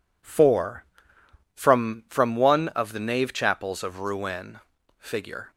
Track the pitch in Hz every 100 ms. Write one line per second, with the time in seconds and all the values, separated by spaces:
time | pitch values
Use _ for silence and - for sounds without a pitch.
0 | _ _ - - 147 104 92 - _ _
1 | _ _ _ - _ - 143 123 113 113
2 | _ - 120 117 131 147 160 - 110 110
3 | 110 123 131 - 113 95 98 92 95 90
4 | 98 98 98 90 104 110 _ _ _ _
5 | - 113 - - -